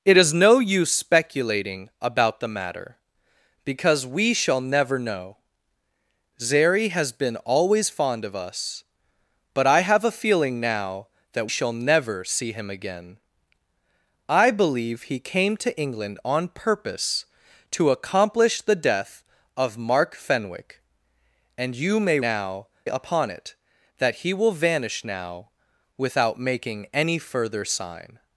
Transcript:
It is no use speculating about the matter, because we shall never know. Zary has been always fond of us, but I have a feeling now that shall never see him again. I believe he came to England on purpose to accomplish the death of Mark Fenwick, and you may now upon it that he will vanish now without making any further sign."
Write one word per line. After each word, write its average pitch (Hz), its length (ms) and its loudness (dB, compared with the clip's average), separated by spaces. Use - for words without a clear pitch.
It 190 140 8
is 165 160 6
no 202 240 8
use 190 340 0
speculating 104 1000 -2
about 117 380 0
the 117 80 -6
matter, 92 500 -10
because 143 400 0
we 190 300 0
shall 139 260 0
never 131 380 0
know. 101 400 -8
Zary 156 460 2
has 170 240 -2
been 120 260 -4
always 180 540 2
fond 123 340 -2
of 98 100 -12
us, - 480 -8
but 135 140 2
I 151 140 6
have 202 220 2
a 226 80 0
feeling 151 480 0
now 101 480 -4
that 113 140 -2
shall 120 260 -2
never 117 520 0
see - 260 -4
him 104 200 -8
again. 92 480 -12
I 202 220 6
believe 131 540 0
he 131 160 -6
came 190 380 0
to - 220 -4
England 107 460 -6
on 156 220 0
purpose - 800 -4
to 156 200 4
accomplish 214 720 2
the 214 120 2
death 117 480 -2
of 123 220 -2
Mark 123 380 0
Fenwick, - 680 -6
and 127 160 -4
you 180 240 0
may 175 200 2
now 104 480 -4
upon 135 480 -2
it - 240 -16
that 123 180 0
he 180 160 -4
will 214 200 2
vanish 156 520 -2
now 92 440 -10
without 127 420 0
making 123 560 -6
any 160 240 0
further 110 460 -4
sign." 87 560 -8